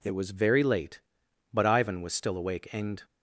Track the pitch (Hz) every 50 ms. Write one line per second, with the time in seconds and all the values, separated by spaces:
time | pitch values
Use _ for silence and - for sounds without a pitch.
0 | _ 104 95 95 98 95 98 95 107 107 120 139 143 135 117 90 73 - - -
1 | _ _ _ _ _ _ _ _ _ _ - 107 104 107 110 123 120 107 95 90
2 | 87 87 - - - 110 92 90 87 92 92 85 - - - 110 104 104 104 95
3 | - _ _ _